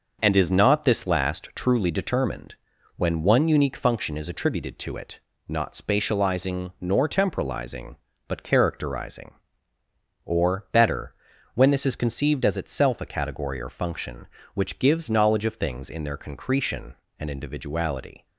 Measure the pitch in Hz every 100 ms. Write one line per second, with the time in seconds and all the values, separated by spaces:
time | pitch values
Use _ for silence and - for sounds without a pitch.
0 | _ _ 107 98 85 92 110 151 - 117
1 | - 82 67 85 - - 123 123 90 82
2 | - 127 123 55 50 - _ _ _ -
3 | 87 82 82 120 160 151 139 - 123 117
4 | - 76 76 - 160 104 69 - - 64
5 | 50 - _ _ - 78 76 - - 104
6 | - 101 98 92 95 92 90 _ 90 101
7 | 147 - 196 - 69 58 60 64 57 62
8 | _ _ _ 92 - 131 92 - 73 64
9 | 53 - - _ _ _ _ _ _ _
10 | _ _ - 85 87 95 - 117 117 65
11 | 57 _ _ _ _ - 135 139 139 -
12 | 120 - 147 143 117 98 - - 139 120
13 | 78 - 71 71 71 67 60 - 87 82
14 | - 58 - - - - 95 - 131 165
15 | 160 110 107 110 110 - 76 64 64 80
16 | 73 67 - 71 - 135 - 58 55 -
17 | _ _ 76 69 67 69 76 80 82 67
18 | 50 - _